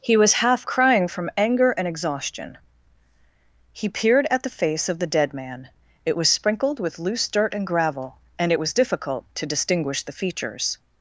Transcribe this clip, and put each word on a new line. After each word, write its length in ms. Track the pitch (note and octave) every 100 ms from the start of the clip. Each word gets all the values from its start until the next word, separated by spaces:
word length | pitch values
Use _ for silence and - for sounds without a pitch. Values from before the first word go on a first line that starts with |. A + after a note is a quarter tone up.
He 140 | - A3
was 160 | G#3+
half 320 | - A#3+ B3+
crying 420 | - - C4 A#3 F3+
from 220 | - F3 -
anger 320 | A3 B3 B3+ -
and 100 | F3+
exhaustion. 680 | D#3+ E3 C#3 - - D2+ - _ _ _ _ _ _ _ _ _ _ _
He 160 | - G#3
peered 400 | - A3 C4 C4
at 100 | B3+
the 80 | B3+
face 400 | - D#3+ D#3 -
of 80 | E3
the 80 |
dead 260 | E3+ D#3 D3
man. 380 | C#3 C3 B2+ C3 _ _ _ -
It 100 | E3
was 140 | D#3
sprinkled 500 | - G#3 G#3+ C#4 D4
with 200 | F3 -
loose 280 | F3 A#3 -
dirt 260 | G#3 G#3+
and 140 | G#3 F#3
gravel, 480 | E3+ D#3+ C#3 C3 - _ -
and 160 | F3
it 80 | E3
was 160 | D#3
difficult 500 | - B3+ F3 - C3 - -
to 100 | D3+
distinguish 560 | D3 - F3+ C#3 C#3
the 100 | -
features. 640 | - F#3 - A#2+ G#2 - - _ _